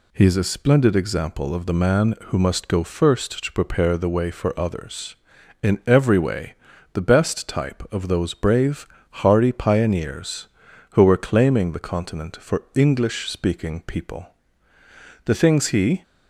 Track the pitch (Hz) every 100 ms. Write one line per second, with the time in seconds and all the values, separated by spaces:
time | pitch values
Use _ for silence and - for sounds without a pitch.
0 | _ - 95 92 92 - 139 143 123 98
1 | 98 90 78 - 69 87 87 85 92 98
2 | 110 110 - 98 92 87 - 90 80 -
3 | 156 127 - - - - 90 - 85 85
4 | 87 87 87 - 90 - 87 - - -
5 | - - _ _ _ _ 107 101 - 127
6 | 131 98 71 55 - _ _ - _ -
7 | 90 127 160 - - - 69 - - 101
8 | 92 87 87 - 101 120 135 143 - -
9 | _ - 98 104 123 - 110 107 113 92
10 | 76 78 95 - - _ _ - _ -
11 | 95 92 - 107 135 127 90 78 - 90
12 | 85 80 80 - - 92 _ 127 143 127
13 | 113 - - - 98 82 82 80 - 85
14 | - - - _ _ _ _ _ _ -
15 | - - - 113 165 156 - 113 98 185
16 | _ _